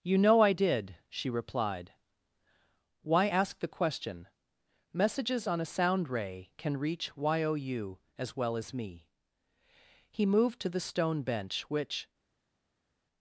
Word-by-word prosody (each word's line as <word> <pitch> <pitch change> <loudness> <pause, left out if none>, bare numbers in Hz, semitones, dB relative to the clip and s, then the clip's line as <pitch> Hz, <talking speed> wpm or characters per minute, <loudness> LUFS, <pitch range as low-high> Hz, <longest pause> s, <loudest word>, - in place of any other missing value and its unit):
"You 190 +2 +3
know 215 +3 +9
I 205 -2 +8
did!" 125 - +1
she 135 - -4
replied 105 -6 -3 1.1
"Why 170 +6 +4
ask 195 0 +1
the 170 - -3
question? 120 - -3 0.6
Messages 220 - +1
on 170 - 0
a 165 - -1
Sound 180 0 +1
Ray 95 -6 -5
can 150 -3 -3
reach 155 +4 -3
YOU, 140 - -1 0.2
as 130 -2 -6
well 120 -3 -1
as 115 +3 -7
me!" 90 -9 -8 1.0
He 210 -2 +1
moved 225 +4 +4
to 185 - -1
the 185 +1 -3
stone 160 -4 -1
bench 110 - -3
which 150 -3 -3
155 Hz, 130 wpm, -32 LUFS, 115-185 Hz, 1.1 s, know